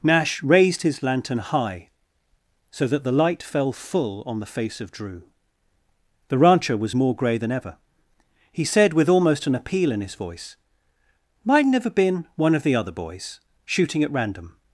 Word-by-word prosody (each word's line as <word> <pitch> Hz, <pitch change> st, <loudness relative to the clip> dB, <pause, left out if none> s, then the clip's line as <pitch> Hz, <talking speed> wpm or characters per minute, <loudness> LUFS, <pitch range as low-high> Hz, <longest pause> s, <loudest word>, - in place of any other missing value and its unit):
Nash 160 Hz, -1 st, +3 dB
raised 175 Hz, +4 st, +5 dB
his 155 Hz, -4 st, -2 dB
lantern 130 Hz, 0 st, -2 dB
high, 110 Hz, -, -4 dB, 0.8 s
so -, -, -2 dB
that 145 Hz, -1 st, -2 dB
the 130 Hz, -, -3 dB
light 160 Hz, +5 st, +1 dB
fell 140 Hz, -3 st, -2 dB
full 120 Hz, -, -5 dB
on 115 Hz, -3 st, -6 dB
the 105 Hz, -, -9 dB
face 110 Hz, +3 st, -7 dB
of 105 Hz, -, -11 dB
Drew. 95 Hz, -5 st, -13 dB, 1.1 s
The 130 Hz, -, 0 dB
rancher 165 Hz, -6 st, +5 dB
was 110 Hz, +3 st, -5 dB
more 130 Hz, -2 st, +1 dB
grey 115 Hz, -2 st, -1 dB
than 115 Hz, +1 st, -4 dB
ever. 130 Hz, -1 st, -7 dB, 0.7 s
He 160 Hz, -, -4 dB
said, 205 Hz, +2 st, +4 dB
with 160 Hz, +2 st, +3 dB
almost 160 Hz, -5 st, +3 dB
an 130 Hz, -, +2 dB
appeal 180 Hz, +4 st, -2 dB
in 105 Hz, -2 st, -4 dB
his 95 Hz, -, -11 dB
voice: 85 Hz, -1 st, -12 dB, 0.9 s
"Mightn't 270 Hz, +1 st, +4 dB
have 230 Hz, -3 st, -1 dB
been 185 Hz, -3 st, +1 dB
one 160 Hz, 0 st, +3 dB
of 150 Hz, -, -3 dB
the 140 Hz, -5 st, +2 dB
other 105 Hz, -5 st, -3 dB
boys, 90 Hz, +2 st, -11 dB, 0.3 s
shooting 165 Hz, -4 st, 0 dB
at 150 Hz, -, -4 dB
random?" 95 Hz, -10 st, -6 dB
135 Hz, 175 wpm, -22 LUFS, 110-165 Hz, 1.1 s, raised